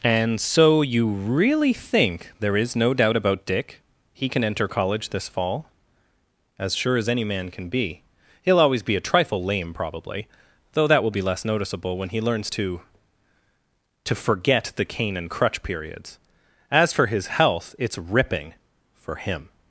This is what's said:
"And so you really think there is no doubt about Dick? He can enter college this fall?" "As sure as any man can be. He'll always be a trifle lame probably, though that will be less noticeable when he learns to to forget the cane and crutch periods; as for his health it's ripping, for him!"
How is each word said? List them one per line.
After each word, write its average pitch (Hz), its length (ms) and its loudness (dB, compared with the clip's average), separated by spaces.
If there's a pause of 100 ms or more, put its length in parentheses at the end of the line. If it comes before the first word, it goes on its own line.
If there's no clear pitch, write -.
"And 113 380 2
so 156 400 6
you 117 260 2
really 170 640 2
think 110 680 0
there 101 180 0
is 117 180 0
no 117 180 2
doubt 113 220 4
about 98 300 0
Dick? - 360 -4 (300)
He 131 180 -4
can 127 140 0
enter 104 240 0
college 101 420 -2
this - 200 -6
fall?" 95 420 -4 (880)
"As 98 180 -4
sure 127 220 0
as 107 100 0
any 120 160 0
man 98 260 -4
can 90 200 -12
be. 95 320 -4 (400)
He'll 180 180 4
always 135 220 4
be 104 140 0
a 92 60 0
trifle 113 420 2
lame 92 300 -2
probably, 85 540 -8 (460)
though 156 140 2
that 147 160 4
will 110 80 0
be 101 100 -2
less 92 240 -2
noticeable 95 520 -4
when 92 120 -4
he 110 120 -4
learns 113 300 -2
to 92 300 -4 (1200)
to - 120 -2
forget 110 600 0
the 101 80 -2
cane 104 300 -6
and 85 140 -6
crutch - 320 0
periods; 80 560 -10 (540)
as 165 200 4
for 139 140 4
his 104 220 -2
health - 500 0
it's 120 220 -4
ripping, 87 560 -2 (420)
for - 200 -10
him!" 85 320 -6 (220)